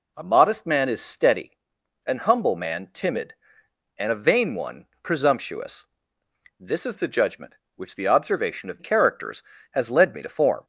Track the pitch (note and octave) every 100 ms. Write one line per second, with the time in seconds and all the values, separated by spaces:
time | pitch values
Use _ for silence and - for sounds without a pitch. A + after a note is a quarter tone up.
0 | _ - F2+ A#2 E3+ A3 F3 C#3+ C3 A2
1 | - - D3 G2+ - _ _ _ _ _
2 | - B2+ G3 A#3+ D3+ F2 E2+ E2 F#2+ -
3 | F#3 G2+ D2 - _ _ _ _ _ -
4 | G#2+ G#2+ A2 A#3 F#3 G2 C2+ C2 _ _
5 | - D#3+ C#3+ B2+ - D2+ - - - _
6 | _ _ _ _ _ _ F2+ D#3+ C4 -
7 | F3 - F#2+ - C2 _ _ - F#2 -
8 | F#2+ C3+ - F3+ F#2+ - F#2+ E2 - A3
9 | C3 - G#1+ - _ - _ C3+ A2+ C3+
10 | F3+ - - - C#3 C2+